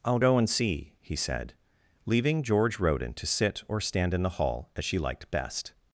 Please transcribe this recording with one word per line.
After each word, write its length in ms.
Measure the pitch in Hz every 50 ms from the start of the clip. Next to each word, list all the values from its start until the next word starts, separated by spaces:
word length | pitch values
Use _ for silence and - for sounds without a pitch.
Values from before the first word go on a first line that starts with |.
| -
"I'll 160 | 120 123
go 200 | 120 127 127 131
and 120 | 123 117 110
see," 440 | - - 123 107 82 67 67 - _ _
he 140 | _ - 90
said, 380 | 76 - - 65 60 60 62 - _ _ _ _ _ _ _ _ _ _
leaving 380 | - 113 120 120 151 156 160 139
George 360 | 113 107 104 110 117 - -
Roden 340 | 92 82 73 62 62 60 -
to 120 | - -
sit 380 | - - - 110 101 - - -
or 140 | - 107 107
stand 320 | - - - 98 90 90 87
in 100 | 90 92
the 60 | 92
hall 400 | - - 76 65 58 58 - _ _
as 100 | - -
she 120 | - -
liked 320 | 90 76 65 65 - - _
best. 420 | - 76 65 - - - - - _ _ _ _